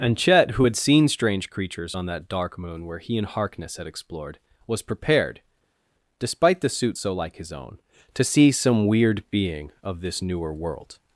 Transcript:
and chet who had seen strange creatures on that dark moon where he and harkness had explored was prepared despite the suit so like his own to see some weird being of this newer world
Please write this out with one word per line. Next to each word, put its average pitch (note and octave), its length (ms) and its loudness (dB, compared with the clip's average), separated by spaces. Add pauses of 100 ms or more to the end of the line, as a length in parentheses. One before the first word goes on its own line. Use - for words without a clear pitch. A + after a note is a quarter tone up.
and A#2+ 160 0
chet F3+ 340 6
who B2+ 140 4
had A#2 140 4
seen D3 320 6
strange G2+ 400 -2
creatures F2 480 -8
on F2+ 100 -6
that E2+ 240 -8
dark F2+ 300 -6
moon E2+ 260 -10
where E2+ 140 -10
he A#2 180 -4
and G#2 80 -2
harkness G2 520 -6
had D#2+ 100 -12
explored D#2 500 -12 (300)
was A2+ 160 -4
prepared G#2+ 580 -2 (800)
despite E3+ 400 0
the C#3 80 0
suit - 300 -2
so G2 160 -6
like E2+ 240 -8
his E2+ 160 -14
own C2+ 240 -14 (360)
to B2+ 120 0
see D3 260 6
some A#2 360 2
weird A2 440 4
being E2 400 -2 (140)
of F#2 160 -6
this F2+ 200 -6
newer F2 320 -4
world D#2+ 460 -10 (160)